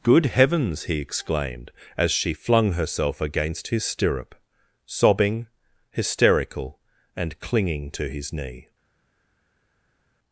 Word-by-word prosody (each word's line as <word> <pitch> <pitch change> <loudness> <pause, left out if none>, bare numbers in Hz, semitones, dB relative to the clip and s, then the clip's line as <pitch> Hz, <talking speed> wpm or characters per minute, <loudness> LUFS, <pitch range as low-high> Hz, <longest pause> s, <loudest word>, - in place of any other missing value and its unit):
"Good 135 +5 +7
heavens!" 130 - +3
he 80 -3 -2
exclaimed 70 -4 -4 0.3
as - - +2
she - - +1
flung 115 -5 +3
herself 85 -2 -2
against 75 +1 -3
his 115 -3 -1
stirrup, 65 -2 -2 0.5
sobbing, 110 +3 +3 0.4
hysterical, 65 - +1 0.4
and 80 -3 -5
clinging 80 -11 -2
to - - -4
his 75 0 -7
knee. 65 -5 -9
80 Hz, 105 wpm, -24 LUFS, 75-115 Hz, 0.5 s, Good